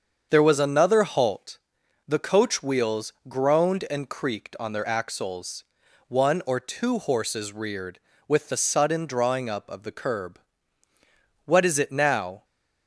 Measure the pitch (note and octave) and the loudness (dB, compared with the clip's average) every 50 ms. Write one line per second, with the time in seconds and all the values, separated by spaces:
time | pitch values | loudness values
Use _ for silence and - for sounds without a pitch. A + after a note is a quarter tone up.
0 | _ _ _ _ _ _ D#3 D3+ D3+ D#3 D3+ C3+ C#3+ C#3+ C#3+ D3 E3 F#3 A3 A3 | _ _ _ _ _ _ 4 6 6 6 4 4 0 2 4 4 4 6 4 2
1 | G3+ D3+ - D3 B2+ A2 F#2 - _ - - _ _ _ _ _ _ _ _ _ | 2 2 2 2 2 2 0 -6 _ -20 -20 _ _ _ _ _ _ _ _ _
2 | _ - C#3+ D3+ - - - G3 A#3+ - - - - C#3 C3+ B2+ A#2 A2 A2 G#2+ | _ -4 -4 -4 -2 2 4 4 4 4 -2 -6 -2 -2 0 0 0 0 -2 -4
3 | G#2+ - _ _ _ C3 B2+ C3 C3+ C#3 D3 D#3+ F3 F3+ F#3+ F#3+ - - D3 C#3+ | -6 -10 _ _ _ -10 -4 0 2 4 4 4 4 2 0 -2 -4 -6 -6 -8
4 | C#3 _ - - - C#3 A2+ G#2 _ - - - A#2 A2 G#2+ G#2 G#2 G#2+ A2+ A2+ | -8 _ -10 -6 -4 -4 -4 -4 _ -14 -12 -8 -8 -6 -4 -4 -2 -2 -2 -2
5 | A2+ - - - A#2 F#2+ F#2 F2+ F2 - - - _ _ _ _ _ _ _ _ | -2 -4 -8 -6 -6 -6 -6 -8 -10 -12 -14 -14 _ _ _ _ _ _ _ _
6 | _ _ B2 B2+ C3+ C#3 D#3+ F3+ - - B2+ B2 _ - - - A#3+ B3 B3+ G#3 | _ _ 0 2 2 4 2 0 -2 -4 -4 -4 _ -8 -8 -4 -2 -2 -2 -2
7 | - - C3+ A2+ G#2+ - - A2+ G#2 G#2 G2+ G#2+ A2 G#2+ G2+ F#2+ F#2 F2+ F2 _ | 0 0 -2 0 -2 -4 -6 -6 -8 -8 -10 -8 -8 -8 -6 -8 -10 -10 -14 _
8 | _ _ _ _ _ - D3 D3 - - C3 - - - - D#3 D3 D3+ E3 E3 | _ _ _ _ _ 0 0 0 0 -2 -4 -2 -2 0 2 2 2 2 0 -4
9 | E3 C#3+ C3 B2 A#2+ B2 B2+ C3 B2+ A#2 G#2 G2+ _ - G2 G2 G2 G#2+ - - | -4 -4 -2 0 0 0 0 -2 -4 -6 -6 -8 _ -12 -16 -12 -12 -14 -12 -8
10 | - C#3 A#2 G#2 F#2 F2+ F#2 _ _ _ _ _ _ _ _ _ _ _ _ _ | -6 -4 -4 -4 -6 -10 -14 _ _ _ _ _ _ _ _ _ _ _ _ _
11 | _ _ _ _ _ _ _ _ _ - D#3+ F#3 F3+ F3+ D3 C#3+ C#3 - C3+ C#3 | _ _ _ _ _ _ _ _ _ 4 4 4 4 4 0 0 -2 -2 0 0
12 | D3 D3 C3 A2 F#2+ F2+ F#2+ G#2 _ _ _ _ _ _ _ _ _ | 2 2 2 0 -2 -6 -10 -14 _ _ _ _ _ _ _ _ _